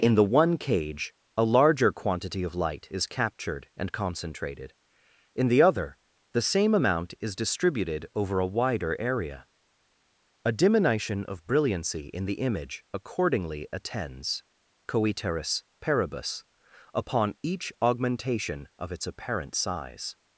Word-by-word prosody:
In 115 -1 +7
the 105 - +9
one 155 +11 +5
cage, 75 - -2 0.2
a 115 - +5
larger 130 +4 +7
quantity 95 -1 -3
of 90 -1 -4
light 80 -4 -3
is - - 0
captured - - -3
and - - -4
concentrated; 80 -6 -6 0.6
in 130 0 +3
the 120 - +8
other, - - +4 0.3
the 120 - +2
same 205 - +4
amount 90 - +2
is 105 -3 -5
distributed 100 - 0
over 100 -2 0
a 90 0 0
wider 120 +1 0
area. 110 - -3 1.0
A 115 - +3
diminution 115 - +3
of 90 -4 -10
brilliancy 90 - +1
in 95 +2 -5
the 100 +5 -4
image 95 - -3
accordingly 85 - -1
attends, 65 -1 -5 0.4
coeteris 105 -8 0 0.2
paribus, - - -1 0.5
upon 105 -1 0
each 180 +3 -3
augmentation 120 - 0
of - - -8
its - - -5
apparent - - -5
size. 75 -9 -3
105 Hz, 125 wpm, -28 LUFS, 85-125 Hz, 1.0 s, the